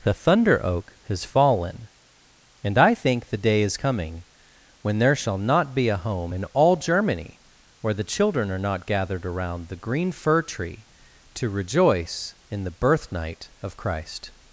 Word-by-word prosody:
The 100 - +3
thunder 205 - +4
oak 90 -1 -4 0.2
has 90 -3 -3
fallen, 120 -5 +2 0.8
and 100 -1 -2
I 225 +2 +8
think 130 - -1
the 110 - -3
day 105 0 +3
is 100 -1 0
coming 85 -11 -3 0.6
when 105 0 -1
there 130 +5 +5
shall 100 -7 -3
not 135 - +2
be 130 -3 +2
a 105 - +1
home 90 -4 -5
in 95 +3 -5
all 160 +7 +5
Germany 175 - -1 0.4
where 110 -1 -1
the 105 +1 -4
children 205 - 0
are 95 - -4
not 95 -2 -4
gathered 95 -3 -3
around 85 -2 -6
the 95 - -10
green 145 - -3
fir 160 0 +2
tree 110 - -9 0.5
to 120 - -3
rejoice 100 - +1 0.2
in 100 -2 -6
the 90 - -6
birth 130 - +1
night 80 -2 -8
of - - -10
Christ." - - -7
105 Hz, 170 wpm, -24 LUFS, 90-140 Hz, 0.8 s, I